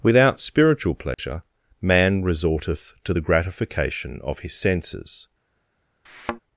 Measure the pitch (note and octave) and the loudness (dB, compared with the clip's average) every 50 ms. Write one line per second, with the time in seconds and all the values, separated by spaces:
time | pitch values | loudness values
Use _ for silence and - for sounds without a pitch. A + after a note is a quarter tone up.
0 | - A#2 A2+ B2 C3 C3+ - - - - _ D3 D#3 D#3+ D3+ - - F#2 D2 _ | 4 6 6 6 6 4 2 -2 -8 -2 _ 4 4 4 2 2 0 -4 -4 _
1 | - C#2+ B1+ - - B1+ C#2+ F2 - _ _ _ _ _ _ _ F#2+ F#2 F#2 F2+ | -6 -8 -8 -6 -8 -8 -8 -10 -12 _ _ _ _ _ _ _ 2 4 4 6
2 | F#2 F#2+ G2 G2 F#2 F2+ E2+ D#2 F2 E2 D#2+ D2+ - - D#2+ - - - _ _ | 6 4 2 0 0 -2 -2 0 0 0 0 0 -2 -6 -6 -6 -8 -20 _ _
3 | _ - F2+ E2+ D#2 - E2+ E2 E2+ F#2 F2 - A2+ - - F2 C#2+ C2+ - - | _ -2 -2 -2 2 2 2 2 2 -2 -6 -6 -8 -6 -2 -2 -2 -2 -4 -6
4 | - - B1+ - - C2+ D2+ - - E2+ - - - G2 F#2 E2+ - - - - | -10 -12 -12 -8 -8 -8 -8 -8 -8 -10 -8 -2 0 0 0 0 -2 -6 -12 -12
5 | - - - - - _ _ _ _ _ _ _ _ _ _ _ _ _ _ _ | -12 -14 -14 -14 -16 _ _ _ _ _ _ _ _ _ _ _ _ _ _ _
6 | _ - - - - - A#3 A#3 _ _ _ | _ -20 -20 -12 -10 -10 -10 -10 _ _ _